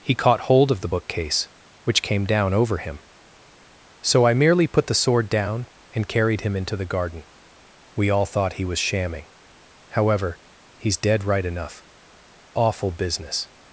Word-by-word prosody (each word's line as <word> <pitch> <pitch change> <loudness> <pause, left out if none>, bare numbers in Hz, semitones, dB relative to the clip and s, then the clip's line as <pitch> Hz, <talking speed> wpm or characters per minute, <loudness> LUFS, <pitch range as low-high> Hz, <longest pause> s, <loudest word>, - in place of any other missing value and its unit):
"He 135 - +1
caught 120 -1 +2
hold 135 +2 +7
of 100 - -1
the - - -5
bookcase, 85 -3 -2 0.3
which - - +3
came 100 -1 -1
down 100 -2 +1
over 110 -2 +2
him. 80 -3 -10 1.0
So 125 -2 +5
I 120 - +6
merely 160 +5 +5
put 150 - +1
the - - -2
sword 120 -4 +3
down 110 +3 -2 0.3
and 110 -4 -3
carried 110 -3 +1
him 105 -3 -2
into 95 +3 -4
the 95 -1 -6
garden. 85 -4 -5 0.7
We 100 -1 +1
all 100 0 +2
thought 95 -2 -2
he 95 - -5
was 90 -2 -3
shamming. 90 -6 -2 0.6
However, 105 -5 0 0.4
he's 105 -4 0
dead 105 +3 +1
right 100 -2 0
enough. 85 -3 -8 0.7
Awful 110 -4 0
business!" 85 -1 -3
100 Hz, 160 wpm, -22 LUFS, 90-115 Hz, 1.0 s, hold